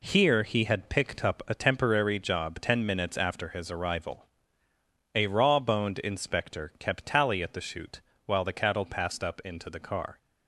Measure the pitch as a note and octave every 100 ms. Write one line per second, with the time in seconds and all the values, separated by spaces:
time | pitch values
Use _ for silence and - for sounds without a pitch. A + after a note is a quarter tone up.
0 | - G3 F#3 A2+ G#2 A#2 A2 G#2 - -
1 | - - G#2 - - A2 C3+ C3 B2 G#2+
2 | G#2 G#2 - F2+ D#2+ D#2+ - A#2+ G#2+ F#2
3 | F2 - F2+ - E2 F2+ E2 E2+ F2 E2+
4 | D#2 - _ _ _ _ _ _ _ _
5 | _ A2 G#2 G#2 C#3 D3 A#2+ G#2+ G#2 F#2+
6 | G2+ G2 - F2+ - - D2+ _ - F#2+
7 | - D3 C#3 F#2+ E2 - - E2+ E2 -
8 | _ _ - G2 F#2 - G#2+ G2+ F#2+ -
9 | F2+ - F2+ - F#2+ E2+ - - - G2
10 | D#2 - _ _